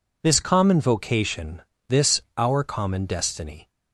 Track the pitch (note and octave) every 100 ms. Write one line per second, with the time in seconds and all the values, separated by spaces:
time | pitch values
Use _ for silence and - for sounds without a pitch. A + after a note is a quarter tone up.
0 | _ _ D#3+ D3+ - F#3 G3 F3 B2+ A2+
1 | - A#2 G#2 - D#2+ E2+ _ _ _ C3
2 | C#3+ - _ - A#2+ C#3 C#3 - G2+ F#2+
3 | F#2+ F2+ - - D#2+ D2+ _ _ _